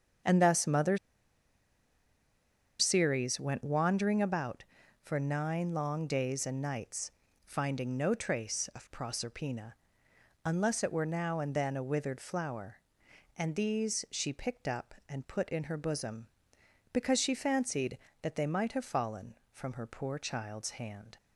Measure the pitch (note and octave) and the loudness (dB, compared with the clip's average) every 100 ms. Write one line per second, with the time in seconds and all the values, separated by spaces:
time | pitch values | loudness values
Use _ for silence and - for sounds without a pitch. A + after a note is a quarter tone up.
0 | _ _ - F3+ F3 E3 - D3 D#3 G3 | _ _ 6 8 8 6 4 4 4 2
1 | _ _ _ _ _ _ _ _ _ _ | _ _ _ _ _ _ _ _ _ _
2 | _ _ _ _ _ _ _ - - F#3+ | _ _ _ _ _ _ _ -2 4 6
3 | D#3+ C3+ B2 - C#3 C#3 C#3+ D3 E3+ F#3+ | 6 4 0 -2 0 -2 2 2 4 4
4 | G3+ G#3 G3+ F3+ B2+ - - - - _ | 4 4 2 2 -2 -6 -14 -20 -20 _
5 | - D3+ C#3 D3 D#3 E3 F3 E3 D3 D3+ | -4 0 0 0 0 0 0 0 0 -2
6 | D#3 C#3 B2+ C3+ C3 C3 C#3+ B2+ - - | 0 0 0 -2 -2 -2 -2 -2 -4 -8
7 | - _ _ _ - - C#3 C3+ B2+ B2+ | -10 _ _ _ -6 -2 0 0 -2 2
8 | D3+ A#3 - C3 G#2+ - - - - - | 2 2 0 -2 -2 -6 -6 -8 -16 -8
9 | A#2+ - A#2 - D3 A#2 A2 - _ _ | -6 -4 -6 -6 -4 -4 -8 -18 _ _
10 | _ _ _ _ E3 E3+ G#3+ A3+ G3 D#3+ | _ _ _ _ -2 2 2 0 0 0
11 | D#3 E3+ E3+ E3 C#3+ C#3+ C#3 C3+ C3 D3 | 0 0 0 0 0 0 0 -2 0 0
12 | C#3+ B2+ - F3+ D#3+ A#2 G2 - _ _ | 0 -6 -6 -4 -4 -6 -8 -14 _ _
13 | _ - _ - D#3+ D#3+ G#3+ G#3+ A3 - | _ -20 _ -4 -2 0 0 0 0 -2
14 | - - D3 C#3 - - - A#2+ - - | -6 -4 -4 -2 -6 -4 -4 -4 -6 -20
15 | - C#3 - - - D#3+ D3 D#3 D#3 D3 | -10 -10 -4 -2 0 -2 -2 -4 -2 -2
16 | A#2 A2+ A2+ _ _ _ _ _ _ B3 | -4 -8 -14 _ _ _ _ _ _ -2
17 | B3+ B3+ - C4 C#4+ C4+ B3 C#3+ B2+ - | 2 2 2 0 2 2 2 0 -2 -4
18 | - _ D#3+ D#3 D3 F3 A3+ C4+ - C#3+ | -18 _ -4 0 0 0 0 -2 -2 -2
19 | A2+ G#2+ A2+ - _ - C3 B2 A2+ - | 0 -6 -12 -18 _ -8 -8 -6 -10 -6
20 | C3+ C#3+ - B2 G#2+ G#2+ - - A2+ G2+ | -6 -4 -4 -6 -6 -8 -8 -8 -10 -10
21 | A2 - _ | -16 -20 _